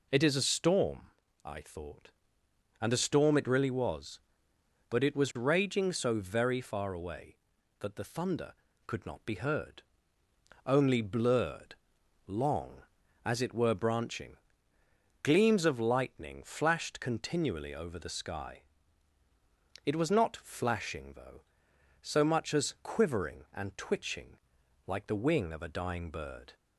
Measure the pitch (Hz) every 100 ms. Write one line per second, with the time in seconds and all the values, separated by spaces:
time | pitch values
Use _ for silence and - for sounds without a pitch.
0 | _ 135 156 139 120 - 165 190 95 67
1 | - _ _ _ - 76 - - 73 71
2 | - _ _ _ _ _ _ _ 113 120
3 | - 147 151 147 120 131 139 127 117 76
4 | - - _ _ _ _ _ _ _ 117
5 | 139 143 135 123 123 175 202 202 190 170
6 | 127 110 92 113 123 127 - 104 101 87
7 | 87 78 - _ _ _ _ _ 104 -
8 | 101 - 185 170 - - _ _ - -
9 | 90 76 - 104 131 143 - - _ _
10 | _ _ _ _ _ - - 139 135 123
11 | 104 113 120 123 82 - - - _ _
12 | _ _ - 101 143 110 65 65 - _
13 | _ _ - 117 123 110 117 107 113 117
14 | 117 - 69 - _ _ _ _ _ _
15 | _ _ - 165 220 214 165 123 113 123
16 | 127 - 73 69 - - 151 165 - -
17 | - 113 - 175 151 82 73 71 85 85
18 | 82 - - 80 65 62 _ _ _ _
19 | _ _ _ _ _ _ _ - - 156
20 | 156 208 226 - - - 120 107 - 80
21 | 69 67 64 67 _ _ _ _ _ _
22 | - 151 151 160 - 151 - - - -
23 | 202 113 80 67 - - 98 - - 202
24 | - - 64 64 _ _ _ _ - 98
25 | - 107 127 165 85 80 82 92 90 87
26 | 85 80 71 62 62 - _